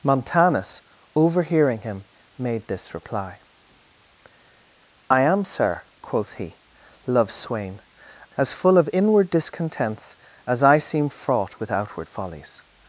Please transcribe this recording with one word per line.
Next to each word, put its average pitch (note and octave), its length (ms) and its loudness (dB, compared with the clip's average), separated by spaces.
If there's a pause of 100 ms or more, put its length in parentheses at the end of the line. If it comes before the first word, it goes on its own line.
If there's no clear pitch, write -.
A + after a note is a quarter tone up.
Montanus C#3 760 2 (340)
overhearing D#3 680 2
him, G2+ 260 -8 (320)
made A#2 320 -4
this - 260 -8
reply: F#2+ 440 -8 (1700)
"I C3 120 6
am, F#3 220 2
sir," G2+ 400 -2 (200)
quoth - 320 -4
he, F#2 220 -10 (500)
"Love's B2 280 2
swain, G#2 460 -4 (560)
as C#3 160 2
full F#3 240 4
of D#3+ 160 4
inward G3+ 380 4
discontents D#3 840 -4 (320)
as B2 160 0
I C#3+ 160 8
seem D3 300 0
fraught A#2 500 -2
with A2 120 -8
outward G2 380 -4
follies. E2 560 -10 (260)